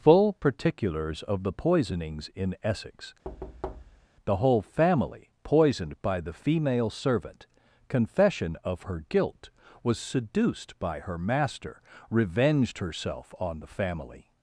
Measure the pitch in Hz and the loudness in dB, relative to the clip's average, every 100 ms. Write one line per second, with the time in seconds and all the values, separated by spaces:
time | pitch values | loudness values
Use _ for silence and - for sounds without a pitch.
0 | 151 180 208 - 147 - 170 - 101 78 | 10 8 6 2 0 2 -2 0 -2 0
1 | 78 78 - 101 95 - 160 175 117 92 | -2 -4 -4 -2 -2 -2 2 2 0 -4
2 | 80 78 - - 95 90 107 110 - - | -4 -8 -12 -4 -4 -2 -4 -4 -8 -16
3 | - - - - - - - - - - | -18 -14 -14 -12 -14 -10 -12 -12 -20 -20
4 | _ _ - 98 131 120 - - 165 165 | _ _ -4 0 2 2 0 0 2 2
5 | 87 117 _ _ - 151 156 - 85 - | -2 -8 _ _ 0 4 4 2 -8 -4
6 | 104 92 82 - - 165 147 123 110 - | -4 -4 -6 -6 -2 0 0 0 -2 -2
7 | 143 113 - - - _ _ _ _ 131 | -2 -2 -4 -18 -20 _ _ _ _ 0
8 | 110 - 196 - 87 82 95 90 - 87 | 0 4 2 2 -6 -4 -6 -6 -6 -8
9 | 80 196 139 - - _ - - 120 113 | -2 0 0 -6 -20 _ -20 -6 -2 -2
10 | - 135 113 208 226 - - - 90 76 | -2 -4 -2 0 0 -2 -14 -8 -6 -6
11 | - 85 90 135 143 - - - _ - | -6 -4 -2 0 -2 -4 -14 -14 _ -20
12 | - 113 104 92 143 147 120 - 90 - | 0 2 2 4 4 4 2 0 -8 -4
13 | - 64 - - 90 80 73 - 95 85 | -6 -6 -12 -6 -6 -6 -10 -4 -4 -4
14 | 67 65 _ _ | -10 -16 _ _